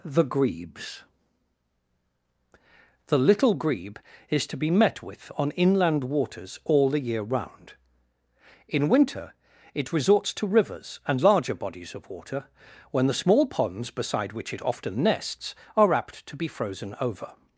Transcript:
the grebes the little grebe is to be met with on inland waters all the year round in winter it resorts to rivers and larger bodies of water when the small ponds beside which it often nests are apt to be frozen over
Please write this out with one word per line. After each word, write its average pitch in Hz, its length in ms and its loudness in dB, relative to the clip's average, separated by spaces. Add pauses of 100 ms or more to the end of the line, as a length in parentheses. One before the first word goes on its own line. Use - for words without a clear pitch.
the 156 200 2
grebes 110 800 -4 (2000)
the 147 120 2
little 208 340 4
grebe 123 460 -4 (320)
is 147 160 -2
to 147 100 -10
be 151 140 -2
met 196 320 2
with - 340 -14
on 147 140 0
inland 175 540 2
waters 127 580 -4
all 139 260 4
the 147 100 0
year 117 220 -4
round 107 520 -6 (920)
in 147 220 0
winter 196 460 2 (400)
it 135 180 -4
resorts 170 420 2
to 214 120 -4
rivers 147 600 0
and 131 140 0
larger 170 320 4
bodies 92 400 -8
of - 160 -14
water 98 360 -10 (440)
when 131 160 2
the 135 160 0
small 233 240 6
ponds 113 460 -4
beside 107 420 -4
which 110 220 -8
it 113 100 -10
often 113 400 -4
nests - 500 -2 (220)
are 208 180 6
apt - 340 -4
to - 100 -14
be 165 100 -4
frozen 104 540 -6
over 120 320 -4 (240)